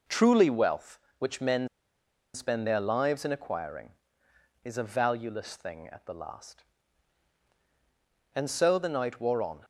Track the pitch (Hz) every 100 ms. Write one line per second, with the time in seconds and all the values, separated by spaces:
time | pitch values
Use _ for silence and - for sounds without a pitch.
0 | _ - 233 233 170 113 95 76 - -
1 | _ _ 131 - 131 127 127 _ _ _
2 | _ _ _ - - 117 110 107 101 117
3 | 143 143 151 139 - 87 78 73 55 _
4 | _ _ _ _ _ _ 123 117 110 113
5 | 120 120 113 107 - - 92 80 80 -
6 | - 85 76 - - - _ _ _ _
7 | _ _ _ _ _ _ _ _ _ _
8 | _ _ _ 135 139 - 170 185 175 143
9 | 123 - 120 120 92 76